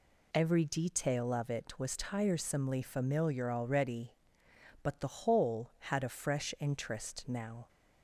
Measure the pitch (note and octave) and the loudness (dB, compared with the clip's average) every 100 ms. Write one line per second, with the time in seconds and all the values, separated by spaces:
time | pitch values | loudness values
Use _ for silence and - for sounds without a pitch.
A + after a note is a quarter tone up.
0 | _ _ _ D#3 D#3+ E3+ D3+ D#3+ F3 - | _ _ _ 2 4 4 4 0 0 0
1 | C#3+ B2 A#2+ A#2+ A#2 A#2 - - C3 - | 0 0 2 0 0 -4 -4 -6 -6 -4
2 | - G3+ G#3 E3 - D3 C3+ C3 B2+ C3+ | -4 0 2 2 0 0 0 0 -2 -2
3 | B2+ D3 D#3+ B2+ B2 A#2+ A#2+ C#3+ B2+ A#2 | 2 2 2 2 0 -2 2 2 2 -2
4 | A#2+ _ _ _ _ - - - C#3+ - | -8 _ _ _ _ -20 -20 -6 -6 -4
5 | C#3 - - A3+ C3+ A2+ B2 _ - C#3 | -8 -2 4 6 4 0 -6 _ -2 -2
6 | C3 - - C#3+ - - D3 C#3+ - G#2+ | -2 -4 -2 -2 -4 -4 -2 -2 -4 -6
7 | - - - B2 A2+ A2+ - _ _ _ | -6 -10 -6 -6 -6 -12 -16 _ _ _